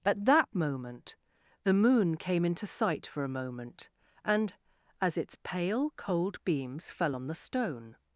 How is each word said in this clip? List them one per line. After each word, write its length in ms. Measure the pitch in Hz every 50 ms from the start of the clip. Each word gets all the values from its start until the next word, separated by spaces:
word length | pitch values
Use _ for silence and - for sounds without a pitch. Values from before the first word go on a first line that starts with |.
| _
At 220 | 185 - 202 202
that 240 | 240 277 320 - _ -
moment 600 | 185 160 147 139 131 123 123 123 127 _ - - _ _ _ _ _ _ _ _ _ _
the 100 | 196 190
moon 440 | 196 208 240 262 240 196 170 160
came 260 | 160 - 180 185 170 170
into 220 | 170 175 - 214
sight 400 | 202 - - 226 190 160 - -
for 180 | - - 147 139
a 60 | 131
moment, 600 | 131 131 131 127 123 123 120 120 - - - - _ _ _ _ _ - -
and, 300 | - 208 214 220 202 - _ _ _ _ _ _ _ _ _
as 160 | 196 175 -
its 220 | 175 - _ - _ _
pale, 480 | - 165 180 175 185 208 247 285 302
cold 520 | _ - - - 180 170 175 196 185 - _
beams 460 | 185 156 139 131 123 131 160 - -
fell 260 | - - 175 147
on 140 | 135 127 127
the 160 | 135 160 -
stone. 560 | - - - 254 247 185 139 117 113 113 110 _ _ _ _